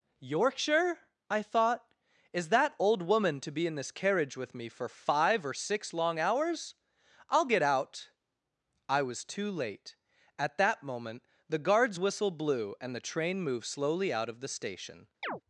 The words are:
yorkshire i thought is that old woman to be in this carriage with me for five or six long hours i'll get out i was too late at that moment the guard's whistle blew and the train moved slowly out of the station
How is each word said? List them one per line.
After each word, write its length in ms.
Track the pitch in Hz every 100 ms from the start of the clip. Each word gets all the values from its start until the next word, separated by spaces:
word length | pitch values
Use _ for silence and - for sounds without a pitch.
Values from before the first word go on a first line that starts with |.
| _ _
yorkshire 800 | 127 151 247 262 - 302 359 330 _ _ _
i 120 | 214
thought 500 | 208 226 226 247 _ _ _ _ _
is 160 | 175 160
that 260 | 226 294 -
old 240 | 190 220
woman 360 | 170 220 180 139
to 100 | 160
be 160 | 143 170
in 80 |
this 160 | 151 131
carriage 440 | - 190 190 139
with 200 | 131 127
me 140 | 123 117
for 200 | - 120
five 560 | - - 147 170 220
or 80 | 143
six 400 | - - 208 -
long 240 | 165 165 165
hours 560 | 170 247 330 330 - - _ _ _ _ -
i'll 160 | 302
get 160 | 294 208
out 500 | 143 135 151 - - _ _ _ _ _ _ _ -
i 140 | 143
was 220 | 131 120
too 260 | - - 208
late 440 | 180 117 92 - - _ _ _ -
at 180 | 147 -
that 240 | 196 226
moment 420 | 139 123 117 120 _ _ _
the 120 | 156
guard's 400 | 147 208 254 180
whistle 340 | 196 - 202
blew 440 | 156 151 131 101 -
and 160 | 127 120
the 60 |
train 400 | - 165 165 190
moved 240 | 160 120 -
slowly 440 | - 143 170 190
out 200 | 117 113
of 100 | 117
the 80 | 127
station 600 | - 117 90 - 82 - _ - -